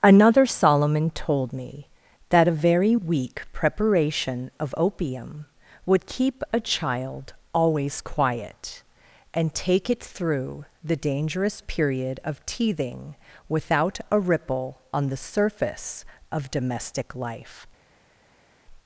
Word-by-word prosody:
Another 220 Hz, +7 st, +10 dB
Solomon 150 Hz, -3 st, +4 dB
told 135 Hz, -6 st, -2 dB
me 135 Hz, +2 st, -10 dB, 0.4 s
that 170 Hz, -1 st, +7 dB
a -, -, +5 dB
very 170 Hz, +7 st, +4 dB
weak 165 Hz, -, -1 dB
preparation 155 Hz, -8 st, +1 dB
of 155 Hz, -4 st, -4 dB
opium 150 Hz, -, -3 dB, 0.4 s
would 190 Hz, 0 st, +3 dB
keep 260 Hz, 0 st, -2 dB
a 230 Hz, -, +2 dB
child 130 Hz, -, -3 dB, 0.2 s
always 155 Hz, -4 st, +1 dB
quiet 125 Hz, -7 st, -3 dB, 0.5 s
and 160 Hz, -1 st, 0 dB
take 185 Hz, +8 st, 0 dB
it 245 Hz, -, -1 dB
through 150 Hz, -5 st, -4 dB, 0.2 s
the 165 Hz, +2 st, 0 dB
dangerous 155 Hz, +8 st, -2 dB
period 130 Hz, -4 st, -2 dB
of 155 Hz, -2 st, -7 dB
teething 150 Hz, -, -3 dB, 0.3 s
without 160 Hz, +3 st, 0 dB
a 210 Hz, -, +5 dB
ripple 130 Hz, -8 st, -2 dB
on 140 Hz, -, 0 dB
the 135 Hz, -, -4 dB
surface 210 Hz, +9 st, -1 dB, 0.3 s
of 145 Hz, -4 st, -5 dB
domestic 125 Hz, -1 st, -3 dB
life. 120 Hz, -2 st, -10 dB
155 Hz, 110 wpm, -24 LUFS, 135-185 Hz, 0.5 s, Another